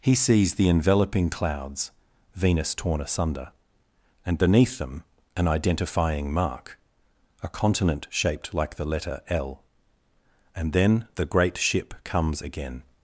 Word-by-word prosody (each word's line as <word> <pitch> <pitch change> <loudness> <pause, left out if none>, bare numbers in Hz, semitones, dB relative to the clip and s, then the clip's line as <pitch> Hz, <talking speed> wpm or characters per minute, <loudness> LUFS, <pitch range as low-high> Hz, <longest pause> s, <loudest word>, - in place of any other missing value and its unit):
He 130 - +5
sees 110 -7 +5
the 100 -3 +4
enveloping 95 +2 +3
clouds 70 -5 -4 0.4
Venus 85 -4 +1
torn 80 -5 -2
asunder, 70 -2 -3 0.7
and 85 -2 -1
beneath 120 +9 +5
them 70 +4 -9 0.3
an 85 - +1
identifying 80 -2 -1
mark, 85 -7 -4 0.6
a - - -4
continent 95 -8 0
shaped - - -2
like 75 +2 -3
the 75 - -6
letter 75 0 -5
"L." 65 -1 -4 0.9
And 80 -2 -4
then 110 +5 +4
the - - -1
great 90 -3 +2
ship - - 0
comes 80 -3 -2
again. 65 -2 -9
85 Hz, 130 wpm, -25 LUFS, 75-95 Hz, 0.9 s, He